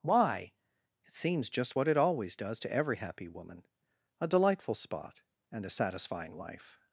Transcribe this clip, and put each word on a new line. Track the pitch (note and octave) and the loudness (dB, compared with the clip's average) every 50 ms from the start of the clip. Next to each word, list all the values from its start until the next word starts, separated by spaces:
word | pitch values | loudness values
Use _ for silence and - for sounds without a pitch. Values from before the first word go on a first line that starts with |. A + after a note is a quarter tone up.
Why, | - D3+ G3+ A#3+ A3+ D3 G#2 F#2 F#2 - _ _ _ _ _ _ _ _ _ _ _ | 4 6 6 6 6 6 2 -2 -6 -10 _ _ _ _ _ _ _ _ _ _ _
it | - - | -16 -10
seems | - - E3 F3+ D#3+ A#2+ - | -2 0 2 2 2 0 0
just | - B2+ B2 - - | -2 -2 -2 0 0
what | C3+ C3 D#3+ | 2 2 4
it | D3+ | 6
always | D3 D3 F3+ F3 C3 G2+ F2 - | 6 4 4 4 0 -2 -4 -4
does | - G#2 G2 A2+ - | -6 -4 -6 -4 -4
to | - - | -4 -2
every | - B2+ D3+ D3+ A#2 | 0 0 2 0 -2
happy | - A2 F2 - - F#2 E2+ | -4 -4 -8 -8 -10 -12 -12
woman, | E2+ F2 E2+ E2+ F2 F2 _ _ _ _ _ _ _ _ _ _ _ _ | -12 -14 -14 -14 -16 -18 _ _ _ _ _ _ _ _ _ _ _ _
a | E3 | 0
delightful | D#3+ F3 F#3 F#3+ G3 G3 F#3+ - - G#2+ | 2 4 6 6 4 2 0 -2 -4 -4
spot, | - - - - D2+ D2 - _ _ _ _ _ _ _ _ | -4 -4 -6 -6 -8 -8 -12 _ _ _ _ _ _ _ _
and | - A2+ G2 | -10 -8 -6
a | F#2 | -4
satisfying | - - A#2 F#2+ F#2 F#2 - - - E2+ E2 D#2+ D#2 | -2 0 0 -2 -2 -6 -6 -6 -6 -8 -8 -10 -12
life." | D#2+ - D#2+ D#2+ D#2+ - - - _ _ _ | -12 -12 -12 -14 -16 -18 -20 -20 _ _ _